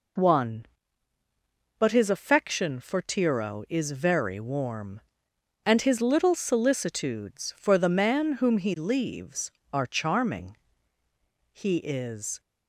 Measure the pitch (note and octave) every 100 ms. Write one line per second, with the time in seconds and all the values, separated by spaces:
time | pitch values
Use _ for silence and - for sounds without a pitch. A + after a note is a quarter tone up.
0 | _ - F#3 D3+ A#2+ A2+ - _ _ _
1 | _ _ _ _ _ _ _ _ A3 A#3
2 | G3+ G3 - D4 - - E3 B2+ - F#3+
3 | - - E3+ B2 G#2+ G#2 - E3 D3 C3+
4 | F3 E3+ G#2 G2 A2+ C#3+ B2+ A2 G2+ G2
5 | _ _ _ _ _ _ - A3 C4+ A#3
6 | A#3+ D4+ F4+ E4+ - A#3+ A#3+ C4+ F3 -
7 | C#3+ A2 G2+ - - - - F#3+ F3+ F3+
8 | G#3+ C#4 D#4 C4 B3 A3 G3 D#3+ E3 C4+
9 | F#3+ D#2+ F2+ - - _ _ C#3+ B2+ -
10 | D#3+ G3+ A#3+ G2 F#2 - _ _ _ _
11 | _ _ _ _ _ - G3+ E3+ - C3+
12 | B2 A2 G#2 - _ _